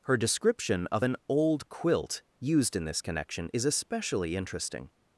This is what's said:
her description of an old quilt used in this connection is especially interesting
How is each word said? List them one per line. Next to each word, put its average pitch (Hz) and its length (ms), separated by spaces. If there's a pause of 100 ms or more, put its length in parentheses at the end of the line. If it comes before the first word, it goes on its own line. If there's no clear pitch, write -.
her 131 120
description 110 680
of 110 180
an 127 140 (100)
old 151 420
quilt - 540 (160)
used 139 380
in 82 80
this 78 160
connection 82 520
is 120 120
especially 120 720
interesting 82 540 (280)